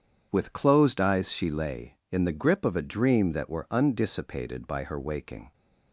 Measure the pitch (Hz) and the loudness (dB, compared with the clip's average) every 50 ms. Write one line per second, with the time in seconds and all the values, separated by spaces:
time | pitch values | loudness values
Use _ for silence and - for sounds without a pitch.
0 | _ _ _ _ _ _ - 95 - - _ - - 143 143 151 151 135 - - | _ _ _ _ _ _ -2 -2 -2 -2 _ 0 4 4 6 6 6 4 4 2
1 | 95 98 98 95 92 - - - 95 85 76 76 78 73 65 60 60 62 _ _ | 2 2 2 2 0 -2 -4 -4 -2 -2 -2 -2 -4 -4 -6 -8 -12 -14 _ _
2 | _ _ - 92 90 90 78 76 - 147 190 - - 117 87 85 73 71 - 101 | _ _ 0 0 0 0 0 2 2 2 2 2 0 -2 0 -2 -4 -4 -2 0
3 | 120 135 127 113 98 87 76 76 69 - 80 82 - _ 110 117 143 147 120 110 | 2 4 4 4 4 2 0 -2 -4 -4 -6 -8 -6 _ 0 2 2 2 2 0
4 | 110 - - - 69 - - 69 64 58 62 62 53 - 73 67 67 - 78 71 | -2 -2 -2 -8 -8 -8 -8 -8 -6 -6 -8 -10 -6 -6 -6 -6 -4 -6 -6 -6
5 | 67 73 76 73 - - 64 53 53 62 _ _ _ _ _ _ _ _ | -4 -4 -6 -6 -8 -10 -14 -14 -14 -18 _ _ _ _ _ _ _ _